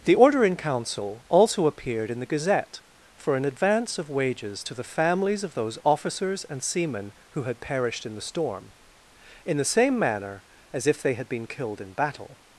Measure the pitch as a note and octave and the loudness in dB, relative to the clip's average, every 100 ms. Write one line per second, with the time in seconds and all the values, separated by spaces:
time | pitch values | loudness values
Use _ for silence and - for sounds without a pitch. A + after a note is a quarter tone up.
0 | - G3 C4 C#4 G#3 F3+ D#3+ B2+ A#2 - | 6 8 8 8 2 2 -2 -2 -4 -6
1 | G2+ A2+ - F3 A3+ - D#3 - C3 A2+ | -6 -8 4 6 6 4 0 0 -6 -4
2 | A2 A#2+ B2 D3+ E3 F3+ - - - - | -4 -6 -4 -2 0 0 -2 -16 -20 -20
3 | - - - C3+ C#3 C3 F#3+ G#3+ A#3+ - | -20 -8 -2 0 0 0 2 2 -2 -8
4 | D3+ C#3 C3 B2 G#2 G2+ - B2 A#2+ - | -4 -2 -2 -2 -8 -10 -10 -10 -6 0
5 | E3 F3+ G3 G#3 G3 C3 A2 A2+ D3+ D3 | 2 2 0 -2 -4 -4 -4 0 2 2
6 | F3+ - F#3+ F#3+ - C3+ - F3+ E3 G#2+ | 0 -4 -4 -4 -8 -8 -4 -2 -2 -4
7 | G2+ - - D#3+ B2 A#2 - C3+ A#2+ - | -8 -14 -10 -6 -6 -6 -4 -2 -2 -4
8 | A#2+ G#2+ - F3 D3+ F#2 F2+ - - - | -10 -10 -8 -4 -4 -4 -12 -20 -20 -20
9 | - - - - - D3 C3+ A3+ B3+ B3 | -20 -20 -20 -12 -4 -2 2 4 4 4
10 | D3 G#2 G2 G2 - - - C#3+ C#3+ D3 | 2 0 -4 -12 -18 -20 -10 0 0 2
11 | C#3+ A#2+ B2+ A#2 A2+ - A#2+ G#2 G2 F#2+ | 0 -2 -4 -6 -8 -8 -8 -8 -10 -2
12 | D3 B2+ - - - | -2 -4 -16 -18 -20